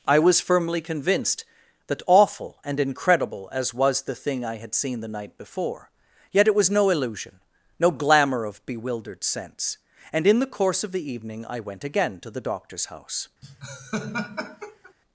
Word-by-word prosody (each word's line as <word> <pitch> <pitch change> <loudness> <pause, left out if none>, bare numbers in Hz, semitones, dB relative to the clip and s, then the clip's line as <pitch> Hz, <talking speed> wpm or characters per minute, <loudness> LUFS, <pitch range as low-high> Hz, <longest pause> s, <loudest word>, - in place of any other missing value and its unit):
I 140 - +7
was 175 +3 +7
firmly 170 -2 +1
convinced 165 - 0 0.4
that - - -4
awful 200 +2 +5
and 145 0 -4
incredible 140 - +1
as 130 -2 -2
was 135 +1 +2
the 135 - -5
thing 130 -1 -4
I 115 0 -4
had 110 0 -13
seen 125 -5 -1
the 110 - -8
night 105 -1 -10
before, - - -7 0.4
yet 205 +2 +6
it 210 - +5
was 200 -3 +5
no 205 -1 +4
illusion, 120 - -2 0.4
no 175 +1 +5
glamour 145 -6 +4
of 105 -1 -11
bewildered 120 -2 -6
sense, - - -3 0.4
and 160 +3 0
in 215 +4 +7
the 270 - +2
course 190 -6 0
of 195 -3 -7
the 155 -8 -4
evening 115 -1 -9
I 120 0 -7
went 100 0 -11
again 105 -10 -1
to - - -12
the - - -8
doctor's - - -5
house. - - -7
140 Hz, 165 wpm, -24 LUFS, 120-180 Hz, 0.4 s, I